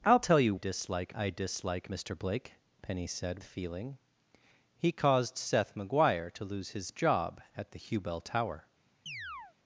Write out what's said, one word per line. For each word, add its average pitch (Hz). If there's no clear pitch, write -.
"I'll 240
tell 165
you 110
dislike 92
I 107
dislike 92
Mister 95
Blake," 98
Penny 90
said 90
feeling. 98
"He 170
caused 131
Seth -
McGuire 101
to 107
lose 98
his 98
job 92
at -
the 87
Hubell 87
Tower." 104